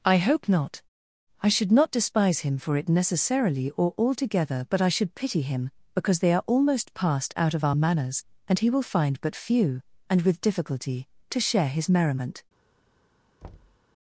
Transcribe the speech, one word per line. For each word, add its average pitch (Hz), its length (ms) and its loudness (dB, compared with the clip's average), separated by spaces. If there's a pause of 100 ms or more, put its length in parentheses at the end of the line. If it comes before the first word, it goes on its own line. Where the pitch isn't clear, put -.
I 185 140 4
hope 220 320 0
not: 165 320 0 (600)
I 208 60 2
should 202 220 0
not 277 200 4
despise 202 480 0
him 139 180 -2
for 147 180 -2
it 143 140 -2
necessarily 170 880 0
or 175 220 0
altogether 202 680 -2
but 190 140 0
I 185 80 4
should 180 240 -2
pity 254 280 -2
him, 131 280 -4 (240)
because 170 260 0
they 175 140 4
are 175 140 2
almost 269 480 0
passed 147 420 -2
out 165 160 2
of 151 100 -2
our 143 120 2
manners, 147 500 0 (240)
and 185 120 2
he 233 100 2
will 269 120 0
find 147 380 0
but 151 160 -4
few, 165 460 0 (260)
and 185 140 2
with 175 180 0
difficulty, 135 680 -4 (220)
to 254 120 -4
share 180 280 0
his 156 220 -2
merriment. 143 540 0 (1600)